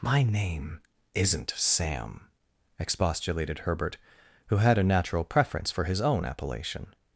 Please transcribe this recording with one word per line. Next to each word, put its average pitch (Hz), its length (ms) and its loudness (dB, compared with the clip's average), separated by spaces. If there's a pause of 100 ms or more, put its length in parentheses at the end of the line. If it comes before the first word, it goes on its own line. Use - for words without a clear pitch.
"My 131 200 4
name 87 580 -2 (320)
isn't 92 420 0
Sam," 64 720 -2 (500)
expostulated 80 800 -2
Herbert, 82 380 -4 (500)
who 104 100 2
had 110 220 6
a 98 40 4
natural 90 400 2
preference 85 460 0
for - 160 -2
his 92 160 -2
own 113 260 0
appellation. - 720 -8 (200)